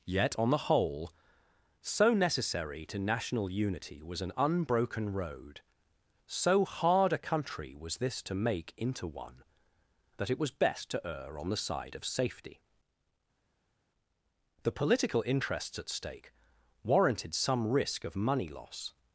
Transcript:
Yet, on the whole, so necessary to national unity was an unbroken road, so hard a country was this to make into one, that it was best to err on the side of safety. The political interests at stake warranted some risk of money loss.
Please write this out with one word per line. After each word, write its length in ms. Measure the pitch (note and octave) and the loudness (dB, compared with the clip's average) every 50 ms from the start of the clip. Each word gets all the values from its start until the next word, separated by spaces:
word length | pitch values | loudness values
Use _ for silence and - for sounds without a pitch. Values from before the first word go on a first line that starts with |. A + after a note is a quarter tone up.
| _ | _
Yet, 300 | - F2+ F#2 G#2+ C3 - - | 0 2 2 2 2 2 2
on 120 | A2+ A#2 | 2 4
the 180 | C#3+ C#3+ - - | 4 2 4 4
whole, 440 | D#3+ B2+ F#2+ D#2 C#2+ D2 E2 F2 - _ _ _ _ _ _ _ _ _ _ _ _ _ | 4 4 4 2 -2 -6 -8 -8 -10 _ _ _ _ _ _ _ _ _ _ _ _ _
so 320 | - - - - G#3 A3+ | -10 -8 2 4 6 6
necessary 720 | A#3 G3+ F3+ E3 - - A2+ - - F2 D#2+ D2+ C#2+ D#2 D#2+ | 6 6 4 2 2 0 -2 -2 -2 -4 -4 -4 -6 -8 -8
to 120 | - - G2+ | -6 -4 -2
national 520 | G2 G#2 A2+ A#2+ - - B2+ A#2 G2+ F#2 | 0 0 0 0 0 -2 0 0 0 0
unity 520 | F#2 G#2 G#2+ G#2 F#2 D2 - - - C#2+ | 0 0 0 0 0 -2 -6 -12 -12 -12
was 180 | D2 E2 F2 E2 | -10 -8 -6 -4
an 120 | F#2 F2 - | -4 -4 0
unbroken 760 | - C3+ D3+ E3 F3 E3 - B2 A#2 A#2+ - - A#2 G#2+ G#2 | 0 2 2 2 0 2 2 2 2 2 0 -2 -4 -4 -2
road, 480 | F#2+ G2 F2+ D#2+ C#2+ C2 C2 D2 D2+ - _ _ _ _ _ _ _ _ _ _ _ _ _ | -2 -2 -4 -4 -8 -10 -14 -16 -18 -20 _ _ _ _ _ _ _ _ _ _ _ _ _
so 380 | - - - - F3 F#3 G3+ G3 | -10 -8 0 4 4 6 6 4
hard 480 | - - - E3 E3+ F3+ F#3+ G3 F#3 | 2 -2 2 4 6 6 6 6 4
a 60 | E3 - | 2 0
country 560 | - - D#3+ D#3 C#3+ - - - D2+ C2 C2+ | 0 0 0 0 0 -4 -8 -8 -8 -10 -10
was 220 | D2 D#2+ E2 - | -10 -8 -8 -4
this 260 | - B2 C3 - - | -2 -2 -2 -2 -6
to 120 | - - F#2+ | -6 -4 -2
make 380 | F#2+ G#2+ A#2 G#2 E2+ D#2+ - _ | 0 0 0 0 0 -4 -10 _
into 300 | - A2+ B2+ B2 - - | -4 -2 -2 -2 -2 -6
one, 360 | E2+ C#2 C#2 B1 A#1+ B1+ B1+ - _ _ _ _ _ _ _ _ _ _ _ _ _ _ | -8 -6 -8 -12 -12 -14 -20 -20 _ _ _ _ _ _ _ _ _ _ _ _ _ _
that 140 | - G#2 F#2+ | -4 -2 -2
it 80 | B2+ - | 0 -2
was 120 | D#3 C3 | -2 -4
best 380 | _ _ F3+ C3+ - - - _ | _ _ 2 2 2 -2 -8 _
to 160 | - - - | -6 -4 -4
err 320 | F2 D#2 C2+ C2 C#2+ D2+ D2 | -4 -6 -6 -8 -10 -8 -4
on 100 | D#2 F2+ | -2 -2
the 80 | G#2 | -2
side 380 | - - - E2 C2+ C2 C2+ - | -2 -2 -4 -4 -4 -6 -8 -12
of 100 | - - | -10 -8
safety. 560 | - - - B2+ A#2+ - - - - - _ _ _ _ _ _ _ _ _ _ _ _ _ _ _ _ _ _ _ _ _ _ _ _ _ _ _ _ _ _ _ _ _ _ _ _ _ _ _ _ _ _ | -6 -2 -2 -2 -2 -4 -8 -16 -16 -16 _ _ _ _ _ _ _ _ _ _ _ _ _ _ _ _ _ _ _ _ _ _ _ _ _ _ _ _ _ _ _ _ _ _ _ _ _ _ _ _ _ _
The 80 | B2 | -2
political 520 | - - C#3 D3+ A3+ - - - - A#2 - | 0 0 2 2 4 2 2 2 2 0 2
interests 540 | - C3+ C#3 - - F2 D2+ - - - - | 2 0 0 2 0 -2 -4 -4 -6 -8 -8
at 100 | D#2+ - | -8 -6
stake 440 | - - - D#2+ C2+ C2 - - _ _ _ _ _ _ _ _ _ _ - | -8 -8 -8 -8 -10 -12 -16 -20 _ _ _ _ _ _ _ _ _ _ 0
warranted 500 | G#2+ C3+ F#3 G3 D3 A2 - - F2 - | 2 4 6 6 4 2 0 -4 -6 -4
some 340 | - - - C3 A#2+ A2+ | -2 0 2 2 2 2
risk 380 | G#2+ B2 C#3 G#2 - - - - | 2 2 2 2 0 -4 -6 -8
of 100 | - - | -6 -2
money 340 | F#2 G#2 B2+ C#3+ C3+ F#2+ D#2 | 0 0 2 2 0 0 -4
loss. 440 | C#2 C2 G#1+ - - - - - _ _ _ _ | -8 -12 -12 -12 -12 -12 -12 -12 _ _ _ _